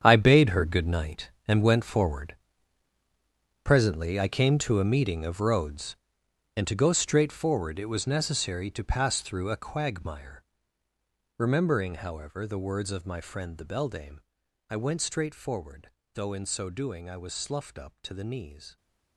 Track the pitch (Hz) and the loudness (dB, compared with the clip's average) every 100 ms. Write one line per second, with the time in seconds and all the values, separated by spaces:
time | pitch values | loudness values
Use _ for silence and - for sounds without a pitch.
0 | 113 117 127 147 135 92 82 87 78 85 | 8 8 10 8 8 4 2 0 0 -2
1 | 80 78 - _ - 107 110 117 - 110 | -4 -10 -16 _ 2 4 6 4 2 2
2 | 90 71 76 - _ _ _ _ _ _ | 2 0 -10 -16 _ _ _ _ _ _
3 | _ _ _ _ _ _ - 139 107 80 | _ _ _ _ _ _ 4 6 6 0
4 | 82 95 98 - 131 143 - 104 101 131 | -2 0 0 2 4 4 2 2 4 2
5 | 107 82 82 90 107 107 76 73 - - | 0 -2 -4 -2 2 2 0 -8 -12 -14
6 | _ _ _ _ _ - 98 101 147 175 | _ _ _ _ _ -4 -2 2 2 2
7 | - 147 151 - 160 131 80 78 107 110 | 2 2 2 -2 -2 0 -2 -6 -4 -4
8 | - 147 - 143 - 90 98 - 104 123 | -2 -2 -2 -2 -2 -4 -6 -8 -4 0
9 | 135 - - 92 95 110 - 151 147 95 | 0 -2 -4 -4 -4 -6 -6 -4 -4 -4
10 | 82 73 65 67 _ _ _ _ _ _ | -10 -12 -14 -20 _ _ _ _ _ _
11 | _ _ _ - 117 143 180 123 92 85 | _ _ _ -2 2 2 2 2 0 -6
12 | 92 82 76 92 107 101 95 98 98 98 | -8 -8 -10 -8 -6 -4 -2 -4 -4 -6
13 | 92 87 - 101 90 82 - 107 143 87 | -6 -8 -8 -10 -8 -10 -8 -6 -4 -8
14 | 71 73 _ _ _ _ _ 107 131 165 | -12 -18 _ _ _ _ _ -4 -2 -2
15 | - - 156 - - 110 76 73 - _ | -4 -4 -4 -6 -6 -6 -8 -18 -20 _
16 | _ - 101 98 98 - 95 92 139 87 | _ -6 -6 -4 -6 -6 -6 -6 -6 -6
17 | 87 90 87 - - 143 - - 69 _ | -10 -10 -10 -10 -6 -8 -8 -16 -16 _
18 | - 95 104 131 78 71 - _ _ _ | -12 -8 -6 -8 -10 -16 -20 _ _ _
19 | _ | _